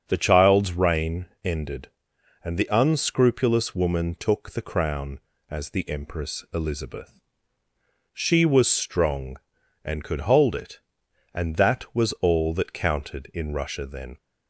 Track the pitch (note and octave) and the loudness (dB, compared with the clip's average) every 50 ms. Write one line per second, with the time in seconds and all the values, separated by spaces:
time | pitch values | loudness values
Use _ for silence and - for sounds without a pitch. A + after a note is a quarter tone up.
0 | _ _ G2 F2 - - F#2+ F2+ F#2+ G2 G2 G2+ G2+ F#2 F2 F2 F#2 F2 E2+ D#2+ | _ _ -4 -2 2 6 6 8 8 8 6 4 2 0 0 2 2 2 2 2
1 | D#2+ D#2+ E2 F2 F2+ - _ _ - F#2 E2 D#2+ D2+ C#2+ C#2 C2 C2+ _ _ _ | 0 -2 -4 -6 -8 -10 _ _ -4 -4 -4 -2 -4 -6 -8 -10 -12 _ _ _
2 | _ _ _ _ _ _ _ _ - F2 E2+ F#2 - - G#2+ A2 C3 D#3 D#3+ C#3 | _ _ _ _ _ _ _ _ -8 -6 -2 -2 -2 2 2 2 4 2 2 0
3 | - - _ - B2+ B2 A#2 - - A#2+ A2+ A2+ - - - F#2 F2+ F2 F2 E2+ | -2 -4 _ 4 4 4 4 2 0 2 2 0 0 -2 -2 0 0 2 2 0
4 | E2 E2+ E2 _ - - - - _ - - A#2 - - - F#2 D#2+ D2+ D2 C#2+ | 0 -2 -4 _ 0 0 0 0 _ -10 -10 -8 -8 -4 -2 -2 -2 0 -2 -4
5 | C#2 C#2 C#2 C2+ _ _ _ _ _ _ D2+ D2+ C#2+ - - F#2+ - - - D2 | -6 -8 -10 -12 _ _ _ _ _ _ -8 -8 -8 -4 -6 -6 -4 -4 -6 -8
6 | C#2+ - - D#2+ D2 - - - - _ - E2+ D#2+ D#2 C#2+ C2+ C#2 B1 G#1 - | -8 -8 -8 -8 -8 -6 -8 -12 -12 _ -6 -4 -2 -2 -4 -6 -8 -10 -10 -14
7 | - _ _ _ _ _ _ _ _ _ _ _ _ _ _ _ _ _ _ _ | -14 _ _ _ _ _ _ _ _ _ _ _ _ _ _ _ _ _ _ _
8 | _ _ _ - - - E3+ E3 E3 D#3 C#3 C3 A#2+ - - - - - - F2+ | _ _ _ -8 -2 2 2 4 4 6 6 4 4 4 0 -2 -4 -4 0 0
9 | E2 D#2 C#2+ C#2 C2+ C2 C2 - _ _ _ _ _ _ _ _ _ D2+ D#2 D2+ | 2 2 0 -4 -6 -10 -12 -14 _ _ _ _ _ _ _ _ _ -6 -6 -6
10 | - - - C#2+ D2 G2+ B2+ D3+ D3 A#2+ D#2+ C#2 - - - _ _ _ _ _ | -4 -6 -6 -6 0 2 4 4 4 2 0 -6 -10 -12 -20 _ _ _ _ _
11 | _ _ _ _ _ _ _ F2 F2+ E2 D#2+ F#2 F#2+ G#2 B2+ - - - _ A#2 | _ _ _ _ _ _ _ -4 -4 -2 2 4 4 4 2 -2 -8 -6 _ 0
12 | A2+ G#2+ - _ - F2 E2+ D#2+ D#2+ D#2+ D#2+ F2+ F2 - - - - E2+ D2+ C#2+ | 0 0 0 _ 2 2 2 2 0 0 -2 -2 -4 -4 -6 -4 -2 0 0 -2
13 | - - - C#2 C2+ - - F2 D#2 D2+ D2 C#2+ C#2 - - - C#2+ C2+ C#2+ C2 | -4 -8 -12 -12 -12 -10 -8 -8 -6 -4 -4 -6 -6 -6 -8 -10 -10 -8 -8 -10
14 | C2 B1 B1+ _ _ _ _ _ _ | -10 -12 -14 _ _ _ _ _ _